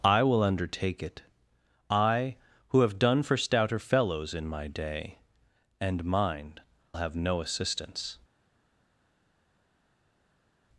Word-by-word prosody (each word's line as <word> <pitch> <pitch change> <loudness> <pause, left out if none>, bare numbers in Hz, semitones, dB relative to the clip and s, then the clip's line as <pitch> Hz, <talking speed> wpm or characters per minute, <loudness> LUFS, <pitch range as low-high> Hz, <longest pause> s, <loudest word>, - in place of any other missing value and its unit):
I 100 +6 +7
will 120 -5 +4
undertake 95 -1 -1
it, - - -10 0.7
I 115 +5 +2 0.3
who 130 -1 +6
have 105 -5 +2
done 125 +4 +5
for 140 -1 +1
stouter 115 -3 +2
fellows 90 -11 0
in 80 -2 -6
my 75 -1 -7
day; 75 +1 -7 0.6
and 90 -3 -2
mind, 85 -5 -2 0.3
Have 85 -1 -5
no 85 +1 -1
assistance!" 80 - -4
95 Hz, 105 wpm, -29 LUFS, 80-120 Hz, 0.7 s, I